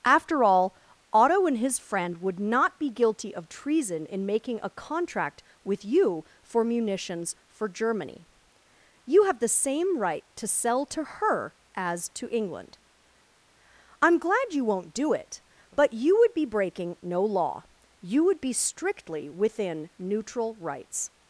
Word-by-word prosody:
After 295 +1 +5
all, 185 -2 +5 0.4
Otto 275 - +7
and 290 -7 +2
his 255 +2 +1
friend 175 -4 -3
would 190 0 -4
not 245 - +2
be 300 -2 -1
guilty 220 -4 0
of 170 -3 -11
treason 275 - -2
in 195 +3 -6
making 220 +3 -2
a 200 - -4
contract 335 - -5 0.2
with 200 +1 -4
you 210 - +3 0.2
for 230 -1 0
munitions 195 -7 -3
for 215 - -6
Germany. 220 +2 -4 0.8
You 380 +11 +7
have 375 -2 0
the 235 -2 +1
same 325 - +3
right - - -2
to 220 - -7
sell 240 +6 +2
to 315 - -5
her 425 +8 -1 0.2
as 175 -2 -3
to 245 - -9
England. 225 -3 -5 1.2
I'm 335 +2 +8
glad 410 +6 +1
you 275 -3 0
won't 185 -7 -2
do 285 +5 +1
it - - -7 0.3
but 285 -3 +5
you 300 - +3
would 465 -1 +6
be 315 -3 0
breaking 185 - -3
no 175 +1 -2
law 190 -7 -1 0.4
you 250 - +1
would 380 -3 +3
be 260 -2 -3
strictly 200 - -2
within 180 -3 -3
neutral 220 +4 -4
rights." 165 - -5
225 Hz, 150 wpm, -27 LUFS, 190-295 Hz, 1.2 s, I'm